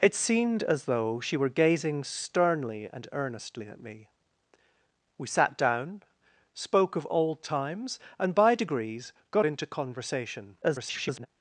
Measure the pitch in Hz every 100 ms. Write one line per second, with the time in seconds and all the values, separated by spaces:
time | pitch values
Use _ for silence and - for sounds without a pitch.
0 | 196 - - 226 240 220 - 151 - 120
1 | 113 117 - 147 135 143 160 165 160 147
2 | 135 - - 180 175 160 123 107 107 123
3 | 107 143 135 113 - - 104 - 117 107
4 | 104 _ _ _ _ _ _ _ _ _
5 | _ - 123 - 147 - 131 117 147 202
6 | _ _ _ _ _ - - 196 185 175
7 | 147 165 160 156 - 147 139 185 254 -
8 | - - 185 185 220 240 208 135 110 113
9 | 123 _ _ 208 151 147 151 - 131 123
10 | - 135 120 - 101 98 165 135 - -
11 | - 131 123 _